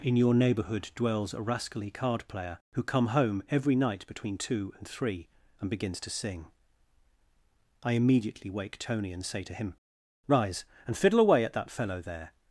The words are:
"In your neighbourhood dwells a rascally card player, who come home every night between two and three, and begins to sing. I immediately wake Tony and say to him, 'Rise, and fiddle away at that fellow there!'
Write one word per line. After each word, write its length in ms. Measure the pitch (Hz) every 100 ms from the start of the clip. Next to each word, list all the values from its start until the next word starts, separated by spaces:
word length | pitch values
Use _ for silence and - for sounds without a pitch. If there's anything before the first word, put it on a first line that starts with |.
"In 120 | 131
your 180 | 120 120
neighbourhood 560 | 120 123 113 101 110 -
dwells 360 | - 120 110 101
a 100 | -
rascally 480 | 110 120 - 113 101
card 360 | - 127 117 -
player, 320 | 101 90 85 _
who 100 | -
come 260 | - 131 120
home 360 | 135 120 98 -
every 260 | 143 139
night 320 | 131 131 98 -
between 280 | - 107 98
two 360 | - 117 98 -
and 80 | -
three, 420 | - 127 90 - _ _ _
and 100 | 98
begins 300 | 98 98 87
to 100 | -
sing. 360 | - 110 87 80 _ _ _ _ _ _ _ _ _ _ _ _ _
I 80 | 120
immediately 580 | 120 123 131 107 - 101
wake 280 | 98 98 -
Tony 340 | - 113 98
and 140 | 90 92
say 180 | 104
to 100 | 92
him, 220 | 90 104 - _ _ _ _ -
'Rise, 380 | 139 101 90 - -
and 100 | -
fiddle 240 | 113 202 226
away 240 | 214 143
at 80 | 113
that 180 | 113 -
fellow 300 | - 107 92
there!' 300 | 87 82 80 _ _